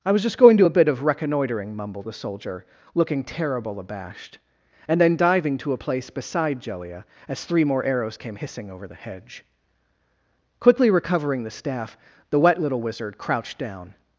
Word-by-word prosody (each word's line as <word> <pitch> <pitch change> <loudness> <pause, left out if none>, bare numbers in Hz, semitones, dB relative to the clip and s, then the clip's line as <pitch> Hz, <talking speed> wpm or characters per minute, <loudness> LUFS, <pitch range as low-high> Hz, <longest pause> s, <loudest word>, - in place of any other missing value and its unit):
"I 195 - +1
was 205 0 +2
just 235 - -3
going 240 -3 +11
to 195 - +7
a 175 - +5
bit 165 -1 +5
of 140 -2 0
reconnoitering," 140 -8 -2
mumbled 105 -1 -10
the 110 +1 -10
Soldier, 100 -3 -9 0.3
looking 160 -5 0
terrible 125 -8 -5
abashed 95 -1 -13 0.5
and 160 +2 +1
then 170 0 +5
diving 175 -5 +2
to 135 +2 -4
a - - -3
place 130 0 -5
beside 145 0 -3
Jellia 90 -2 -11 0.2
as - - -7
three 165 -2 +2
more 135 -2 0
arrows 120 -4 -3
came 110 -3 -10
hissing 100 0 -11
over 95 0 -14
the - - -19
hedge. 95 -1 -14 1.1
Quickly 245 -1 +6
recovering 165 - 0
the 110 - -9
staff, 120 -2 -8 0.3
the 145 - +3
wet 175 +1 +5
little 135 -6 -2
Wizard 115 -2 -7
crouched - - -4
down. 95 0 -10
135 Hz, 180 wpm, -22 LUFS, 105-165 Hz, 1.1 s, going